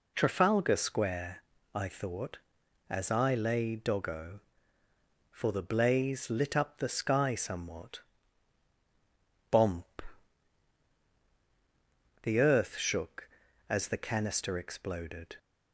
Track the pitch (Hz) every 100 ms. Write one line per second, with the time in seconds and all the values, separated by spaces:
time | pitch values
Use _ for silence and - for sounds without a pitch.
0 | _ - 143 - 185 214 185 101 - -
1 | 101 90 90 90 _ _ _ 104 98 -
2 | 98 87 135 - _ _ _ _ _ 95
3 | - 113 135 127 110 117 117 113 117 101
4 | 87 80 82 104 _ _ _ _ _ _
5 | _ _ _ - 113 98 90 113 120 131
6 | 135 131 - 113 143 151 147 - 131 -
7 | - 139 139 113 - 90 85 82 - -
8 | _ _ _ _ _ _ _ _ _ _
9 | _ _ _ _ _ 113 110 87 - -
10 | - - _ _ _ _ _ _ _ _
11 | _ _ _ _ _ _ _ _ _ _
12 | _ _ - 110 147 131 - - - 95
13 | 82 - - - _ _ _ 104 - 110
14 | - 110 107 - - 90 87 - 95 85
15 | 82 82 85 - _ _ _